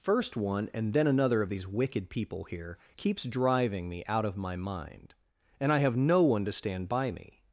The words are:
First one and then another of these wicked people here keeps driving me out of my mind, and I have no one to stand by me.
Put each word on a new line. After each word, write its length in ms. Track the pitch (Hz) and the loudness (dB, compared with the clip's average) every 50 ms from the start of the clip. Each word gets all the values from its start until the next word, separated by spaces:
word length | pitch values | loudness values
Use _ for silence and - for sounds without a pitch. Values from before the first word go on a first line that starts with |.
First 340 | _ - 208 247 226 - - | _ 2 2 2 2 -2 -2
one 320 | 120 104 98 98 101 110 - - | -2 -2 0 0 -2 -2 -4 -4
and 200 | 113 110 107 104 | -2 -2 2 2
then 120 | 147 151 | 4 4
another 380 | 147 135 135 135 127 120 110 107 | 4 4 4 4 4 4 2 2
of 60 | 92 | 0
these 180 | 101 95 92 | -2 -6 -6
wicked 420 | 92 98 113 131 131 - 104 92 - | -4 -2 -2 -2 0 -2 -4 -6 -4
people 360 | - 117 104 - 92 85 82 | -4 -6 -4 -4 -6 -10 -8
here 340 | - 90 85 85 85 85 - - - _ | -8 -10 -10 -10 -12 -14 -16 -18 -20 _
keeps 300 | - - 196 208 - - | -4 -2 -2 -2 -2 -6
driving 640 | 123 110 127 127 127 127 127 123 113 101 92 87 87 | -6 -2 2 4 4 4 4 2 2 0 -2 -4 -4
me 160 | 87 87 - | -6 -6 -4
out 160 | - 107 113 107 | -2 0 0 0
of 140 | 104 92 | 0 -2
my 180 | 101 95 90 90 | -4 -4 -4 -4
mind, 580 | 90 92 98 98 87 76 - - - - - - _ _ _ _ _ _ _ _ _ | -4 -4 -4 -6 -6 -8 -10 -14 -18 -20 -20 -20 _ _ _ _ _ _ _ _ _
and 140 | 135 143 151 | 0 2 2
I 60 | 143 | 4
have 180 | 143 135 113 | 2 2 2
no 260 | 123 135 151 175 185 175 | 2 2 4 6 6 6
one 220 | 143 117 104 101 | 4 4 2 0
to 80 | 104 98 | -2 -4
stand 340 | - - 104 95 92 92 | -4 -4 -4 -4 -4 -4
by 240 | 92 120 127 135 123 | -2 -2 -2 -2 -4
me. 320 | 87 - - - _ _ _ _ | -6 -8 -14 -18 _ _ _ _